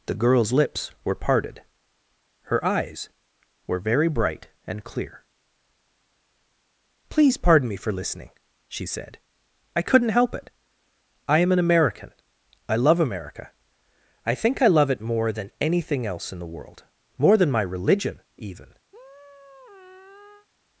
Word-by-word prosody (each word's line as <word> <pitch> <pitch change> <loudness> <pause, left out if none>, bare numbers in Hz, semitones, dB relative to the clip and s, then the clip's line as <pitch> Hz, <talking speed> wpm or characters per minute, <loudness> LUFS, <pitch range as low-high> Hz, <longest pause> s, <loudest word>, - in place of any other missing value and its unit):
The - - -3
girl's 120 0 +3
lips 140 +1 0
were - - -2
parted. - - -1 0.8
Her - - -1
eyes - - -2 0.6
were 90 - -2
very 120 - +1
bright 155 - -3 0.2
and - - -8
clear. - - -9 1.8
"Please 290 -5 +4
pardon 155 -8 +4
me 100 - -5
for 105 +3 -5
listening," 95 -1 -7 0.4
she - - -8
said. - - -8 0.6
"I 170 - +1
couldn't 240 0 +3
help 245 0 +3
it. - - -10 0.8
I 150 +2 +4
am 175 +3 +3
an 185 - +4
American. 170 - +2 0.5
I 110 - 0
love 155 +8 +4
America. 95 - -4 0.7
I 115 - +1
think 225 - -1
I 255 - +6
love 150 -7 +5
it 130 -6 -2
more 115 0 -1
than 105 -2 -9
anything 155 -6 -1
else 95 -1 -7
in 90 - -11
the 85 -1 -10
world, 85 - -15 0.3
more 200 +11 +6
than 180 -8 +3
my 115 -3 +1
religion, 95 - -1 0.2
even. - - -14
135 Hz, 135 wpm, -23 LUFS, 110-175 Hz, 1.8 s, I